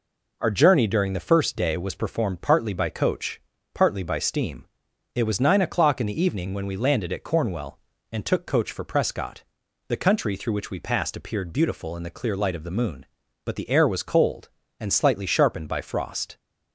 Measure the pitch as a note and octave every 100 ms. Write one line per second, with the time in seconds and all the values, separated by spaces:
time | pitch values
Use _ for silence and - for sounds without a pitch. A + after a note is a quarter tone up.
0 | _ _ _ _ A#2 F#2 D#3+ F3 A2 G#2
1 | G2 F#2+ - E3 - - E2+ E2 F#2+ -
2 | G#2 - G#2 F#2 - D#3 A2+ F#2 F2 -
3 | C3 C2+ - - _ _ _ - F#3+ G2
4 | E2+ D#2 - D3+ G2+ C2 - _ _ _
5 | _ - A2 G2 C3+ G3+ F3+ - D#3 C3+
6 | G#2+ G#2+ F3+ A2 F2+ G2 G2 F#2+ C3 C3
7 | F2 F2+ - E3 A#2+ E2+ C#2+ - _ _
8 | _ A2+ - F3+ - B2+ G#2+ - - D3
9 | B2 - B1+ - _ _ _ _ _ A#2+
10 | F3+ G#3+ - G2 - G#2 - F2+ - A#2
11 | E2 - - G#2+ F2 G2+ D#3 F#2 E2 E2+
12 | E2+ - A#2+ G2 G2+ E2+ E2 G2 A#2 C#2
13 | C2+ _ _ _ - A2 - C#3 C#3+ F#2
14 | - E3 A2 A#1 - _ _ _ G#2+ -
15 | C#3 G2 G2 - C#3 - D#2 D2+ - G#2
16 | B1+ - - - _ _ _